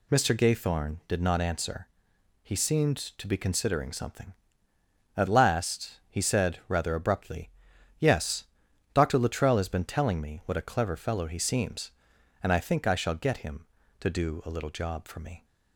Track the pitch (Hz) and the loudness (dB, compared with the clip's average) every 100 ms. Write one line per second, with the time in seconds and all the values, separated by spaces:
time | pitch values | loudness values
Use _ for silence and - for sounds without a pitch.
0 | _ 139 - 117 117 113 95 82 76 82 | _ 2 2 4 4 4 0 0 -2 -6
1 | - 87 90 87 87 82 - - - _ | -4 0 2 2 2 -2 -6 -8 -12 _
2 | _ _ _ _ - 101 - 156 147 135 | _ _ _ _ -8 -2 0 2 2 0
3 | - - 101 98 98 87 107 82 67 - | -6 -12 -2 0 0 0 0 0 -2 -8
4 | - - 92 - _ _ _ _ _ _ | -10 -10 -16 -18 _ _ _ _ _ _
5 | _ - 95 117 117 85 - - - - | _ -2 4 6 6 4 -4 -8 -12 -18
6 | _ 98 - 110 90 85 - 87 82 82 | _ -4 0 2 2 -2 -2 -2 0 0
7 | 87 95 - 85 82 - - - - _ | 0 0 -2 -12 -12 -20 -20 -20 -20 _
8 | 156 87 - - - _ _ _ _ - | 4 4 0 -6 -8 _ _ _ _ 2
9 | 147 131 120 - 139 117 92 95 87 - | 4 4 2 2 4 4 2 -2 -2 -2
10 | 139 85 76 76 - 85 - - 107 80 | 0 -2 -4 -10 -6 -6 -4 -4 -2 -4
11 | - 107 80 85 - 127 82 - - _ | -4 -4 -4 -4 -2 -2 -4 -8 -14 _
12 | _ _ _ _ 92 87 - 90 107 90 | _ _ _ _ 0 0 2 0 2 0
13 | - 82 135 120 80 73 - _ _ _ | 0 -2 -2 -4 -8 -10 -16 _ _ _
14 | 98 87 82 78 80 82 76 - 85 80 | -4 0 -2 -4 -8 -8 -8 -6 -6 -6
15 | - - 80 85 _ _ _ | -10 -14 -14 -16 _ _ _